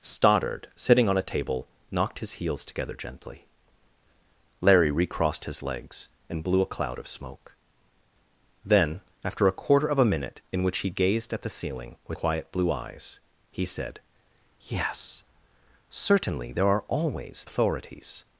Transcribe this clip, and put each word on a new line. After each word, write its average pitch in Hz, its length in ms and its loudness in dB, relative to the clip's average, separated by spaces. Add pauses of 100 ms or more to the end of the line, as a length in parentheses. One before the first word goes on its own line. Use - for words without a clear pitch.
Stoddard, 87 720 2
sitting 120 320 4
on 98 100 4
a 92 60 2
table, 67 440 -4 (240)
knocked 95 280 -2
his - 140 -6
heels 80 320 -4
together 65 300 -6
gently. - 500 -12 (1120)
Larry 90 320 6
recrossed 80 540 0
his 73 160 -6
legs 64 480 -8 (200)
and 82 140 -4
blew 92 180 4
a 92 100 0
cloud 62 260 -4
of - 100 -10
smoke. - 480 -12 (1080)
Then, 92 360 4 (220)
after 101 240 2
a 92 60 4
quarter 143 340 2
of 139 120 2
a 127 60 6
minute 78 360 0 (100)
in 92 120 0
which 92 160 0
he 98 100 -2
gazed 98 440 0
at 110 100 -8
the 113 60 -4
ceiling 64 480 -6 (100)
with 82 100 -6
quiet 80 400 -2
blue 90 200 2
eyes, 57 480 -8 (300)
he 92 160 -4
said: 62 340 -6 (600)
"Yes; - 640 -4 (640)
certainly, 71 640 0
there 95 160 2
are 101 200 2
always 127 580 -2
authorities. - 840 -2 (140)